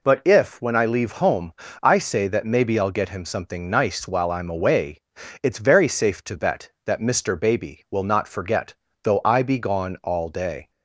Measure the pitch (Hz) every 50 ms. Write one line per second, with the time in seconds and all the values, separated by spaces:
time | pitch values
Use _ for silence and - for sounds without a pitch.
0 | _ 135 135 - _ 175 202 196 127 - - - 120 120 117 117 117 113 120 123
1 | 120 110 - - 180 190 131 92 87 85 - - - - - - - 135 185 202
2 | - - - 110 101 95 101 104 - 110 113 127 127 110 113 107 95 98 92 107
3 | 98 - - 95 87 - - 101 90 _ 90 87 87 90 101 127 139 98 - -
4 | - - 92 90 87 87 85 87 87 87 82 82 92 120 156 113 78 71 78 _
5 | _ _ _ - - - - - - 135 - - 104 131 151 202 175 123 - -
6 | 113 104 92 - _ - 101 78 98 90 65 - - - _ _ _ - 101 -
7 | 110 120 120 - - - 98 80 - 110 117 101 - 73 69 _ _ _ - 98
8 | 95 101 107 104 - - - 104 87 90 113 - - - - _ _ _ _ _
9 | _ 113 101 98 - 107 117 131 131 123 135 123 107 98 98 98 92 92 92 -
10 | - 90 90 85 82 85 80 90 90 87 76 65 - _ _ _